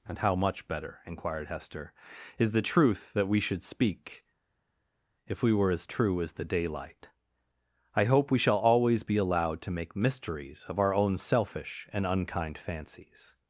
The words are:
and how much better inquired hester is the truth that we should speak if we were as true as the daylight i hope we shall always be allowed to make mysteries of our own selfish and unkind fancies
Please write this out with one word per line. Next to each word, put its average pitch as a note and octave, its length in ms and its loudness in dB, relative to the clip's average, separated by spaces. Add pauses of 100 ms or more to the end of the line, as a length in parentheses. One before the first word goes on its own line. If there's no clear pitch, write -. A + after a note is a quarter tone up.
and F2 140 -8
how G2 180 2
much F#2+ 320 0
better D2+ 380 -8
inquired D#2+ 400 -6
hester D#2 480 -10 (460)
is A2+ 140 2
the A2 100 2
truth C3+ 500 2
that G2+ 140 0
we G#2 120 2
should F#2+ 240 -4
speak - 640 -4 (1000)
if - 160 -4
we A#2 100 6
were G2 200 4
as E2+ 120 -2
true F#2+ 380 0
as E2 120 -6
the D#2+ 100 -8
daylight E2 640 -6 (880)
i G#2 80 4
hope C3+ 260 4
we C3 80 4
shall A2 200 2
always A#2 440 4
be G#2 140 0
allowed E2+ 460 0
to F#2+ 100 -6
make E2+ 240 -6
mysteries E2+ 720 -4
of F2+ 100 -4
our G2 160 2
own G2+ 220 2
selfish - 760 -2
and G2 140 -2
unkind F2 500 -2
fancies - 800 -12 (160)